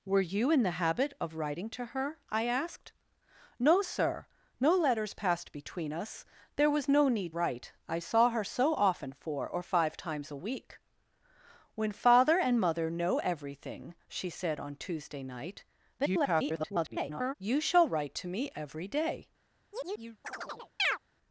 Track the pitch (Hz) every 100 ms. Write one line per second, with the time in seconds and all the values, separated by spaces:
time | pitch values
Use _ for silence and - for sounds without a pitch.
0 | - 196 175 196 254 311 202 165 170 170
1 | 285 - 165 160 151 147 220 - 233 269
2 | 277 320 _ 220 233 247 330 - - _
3 | _ _ _ - - _ 254 349 - -
4 | 156 - - _ _ _ 277 370 311 220
5 | 214 - 196 170 - 147 - - 156 156
6 | 214 - - - - - 294 294 277 285
7 | 285 226 175 165 170 123 - _ - 170
8 | - 226 240 226 196 - 277 311 202 175
9 | 135 139 - 139 123 175 - 180 156 -
10 | 175 151 143 143 196 262 _ - _ _
11 | _ _ _ _ - - _ - 214 196
12 | 247 247 254 349 262 240 180 160 165 170
13 | 175 240 180 160 143 143 143 104 - -
14 | _ - 180 - 170 147 143 143 - 160
15 | - 139 131 127 143 - _ _ _ _
16 | 285 320 262 165 285 - 302 190 160 330
17 | 302 151 254 285 190 277 - 359 311 156
18 | 147 - 180 185 277 - 147 156 190 285
19 | 311 - - _ _ _ _ 427 539 214
20 | 226 220 - 233 - 330 - - 698 415
21 | _ _ _